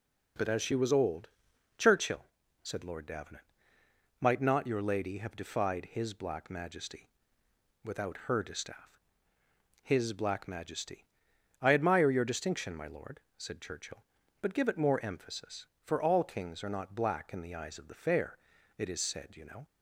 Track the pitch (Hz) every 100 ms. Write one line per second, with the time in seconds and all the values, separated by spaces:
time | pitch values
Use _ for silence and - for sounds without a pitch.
0 | _ _ _ - 123 110 - 135 123 143
1 | 113 82 - _ _ _ _ - 233 196
2 | - 85 - _ _ _ - - 87 82
3 | 78 78 73 76 _ _ _ _ _ _
4 | _ _ 123 127 135 139 127 107 101 101
5 | 92 98 107 - 95 117 98 92 - 113
6 | 113 98 90 78 - 90 85 90 - -
7 | _ _ _ _ _ _ _ _ 110 101
8 | 98 - - 120 87 85 - - - _
9 | _ _ _ _ _ _ _ _ - 135
10 | 117 101 107 98 - 87 85 82 - -
11 | _ _ _ _ _ _ 131 143 165 185
12 | 147 127 120 120 185 170 - 80 73 76
13 | - - _ _ - 82 - 76 - -
14 | _ _ _ _ 202 285 247 - 147 135
15 | 110 87 - - - - - _ - 156
16 | 160 185 165 - 87 82 101 98 92 98
17 | 113 80 - 95 85 85 78 73 76 -
18 | - 170 80 - _ _ _ - 98 85
19 | - - - 80 76 98 151 _